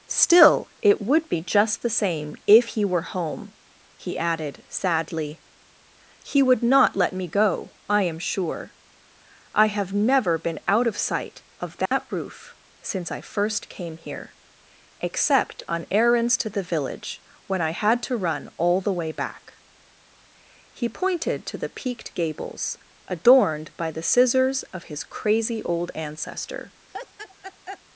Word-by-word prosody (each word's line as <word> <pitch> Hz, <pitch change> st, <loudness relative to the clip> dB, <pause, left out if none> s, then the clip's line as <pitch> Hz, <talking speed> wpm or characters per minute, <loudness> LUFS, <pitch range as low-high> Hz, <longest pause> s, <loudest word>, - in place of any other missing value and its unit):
Still 345 Hz, 0 st, +7 dB
it 410 Hz, -, +5 dB
would 305 Hz, +10 st, +1 dB
be 165 Hz, -, -1 dB
just 210 Hz, +4 st, +2 dB
the 235 Hz, -, -1 dB
same 170 Hz, -10 st, -1 dB
if 230 Hz, +3 st, +8 dB
he 210 Hz, -2 st, -1 dB
were 180 Hz, -2 st, -2 dB
home," 170 Hz, -4 st, -5 dB, 0.4 s
he -, -, -6 dB
added, 160 Hz, -3 st, -3 dB
sadly. 160 Hz, -3 st, -2 dB, 0.8 s
"He 280 Hz, -1 st, +3 dB
would 255 Hz, -2 st, +4 dB
not 255 Hz, -3 st, +5 dB
let 180 Hz, -1 st, +2 dB
me 185 Hz, -1 st, -4 dB
go, 200 Hz, +2 st, 0 dB
I 205 Hz, 0 st, +3 dB
am 165 Hz, -3 st, -2 dB
sure. 175 Hz, 0 st, -4 dB, 0.8 s
I 215 Hz, +1 st, +5 dB
have 200 Hz, -2 st, -3 dB
never 205 Hz, -5 st, +2 dB
been 165 Hz, +1 st, -4 dB
out 225 Hz, +5 st, +3 dB
of 215 Hz, -3 st, -1 dB
sight -, -, -3 dB, 0.2 s
of -, -, -8 dB
that -, -, -1 dB
roof -, -, -8 dB, 0.3 s
since 185 Hz, -5 st, -5 dB
I -, -, -5 dB
first 205 Hz, 0 st, -2 dB
came 170 Hz, -3 st, -8 dB
here, 165 Hz, -, -10 dB, 0.6 s
except -, -, +1 dB
on 170 Hz, 0 st, -4 dB
errands 235 Hz, +2 st, +4 dB
to 235 Hz, -5 st, -2 dB
the 200 Hz, -1 st, -3 dB
village, 160 Hz, -6 st, -5 dB, 0.2 s
when 190 Hz, -2 st, -1 dB
I 160 Hz, -1 st, 0 dB
had 215 Hz, +8 st, +1 dB
to 250 Hz, 0 st, -2 dB
run 175 Hz, -6 st, -3 dB
all 175 Hz, +3 st, +2 dB
the 195 Hz, +1 st, -1 dB
way 165 Hz, -3 st, -3 dB
back." -, -, -8 dB, 1.2 s
He 235 Hz, -2 st, -3 dB
pointed 370 Hz, +1 st, -2 dB
to -, -, -6 dB
the -, -, -5 dB
peaked 250 Hz, -3 st, -7 dB
gables, 160 Hz, -3 st, -4 dB, 0.3 s
adorned 165 Hz, -5 st, +4 dB
by 165 Hz, -1 st, -3 dB
the 160 Hz, +1 st, -8 dB
scissors 260 Hz, +4 st, +3 dB
of 185 Hz, -, -9 dB
his 150 Hz, -1 st, -7 dB
crazy 220 Hz, +1 st, -1 dB
old 175 Hz, 0 st, -2 dB
ancestor. 160 Hz, -, -7 dB
195 Hz, 145 wpm, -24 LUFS, 165-235 Hz, 1.2 s, if